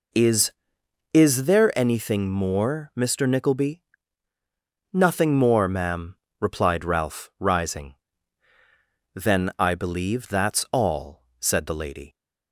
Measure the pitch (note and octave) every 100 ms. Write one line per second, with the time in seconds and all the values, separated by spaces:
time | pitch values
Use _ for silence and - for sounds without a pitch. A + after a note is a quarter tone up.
0 | _ A2+ A#2 A2 - _ _ _ _ _
1 | _ D#3+ D#3 B2+ C3+ G3+ A3 - B2 A#2
2 | - G#2 G2 G2 F#2+ F#2+ A2+ D#3 D3+ -
3 | B2 - C3 C3 C#3+ C3 C#3+ D#3+ _ _
4 | _ _ _ _ _ _ _ _ _ F#3
5 | F#3 - D#3+ C#3 B2 A2+ F#2 F#2+ F2+ F2
6 | E2+ - _ _ G#2 - F#2+ E2+ E2 E2+
7 | D#2 - - _ F#2+ F2+ E2 - C#2 -
8 | _ _ _ _ _ _ _ _ _ _
9 | _ F#2+ G#2+ F#2+ F#2 - F#2 F2 F2+ F2
10 | F#2 A#2+ - G2 G2+ - - C3+ G2 D2+
11 | C#2+ - _ _ - F#2 D2+ D#2 D2+ C#2+
12 | C#2+ _ _ _ _